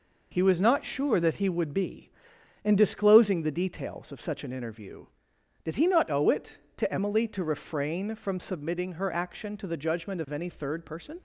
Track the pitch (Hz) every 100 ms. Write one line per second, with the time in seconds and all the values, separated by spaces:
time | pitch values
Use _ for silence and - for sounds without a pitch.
0 | _ _ _ 185 190 170 208 277 - -
1 | 285 196 165 - 196 170 160 147 165 127
2 | - _ - - _ _ 214 202 214 -
3 | 208 220 202 175 156 143 185 - 120 -
4 | - 139 - 143 135 127 117 107 98 82
5 | - _ _ _ _ _ - 170 349 349
6 | - 143 160 294 - - _ - 214 -
7 | 202 208 226 196 156 147 - 151 143 175
8 | 208 220 - 185 - 170 147 170 180 165
9 | 190 170 180 - 208 208 180 165 156 170
10 | 202 185 139 147 175 - 139 165 165 165
11 | - 339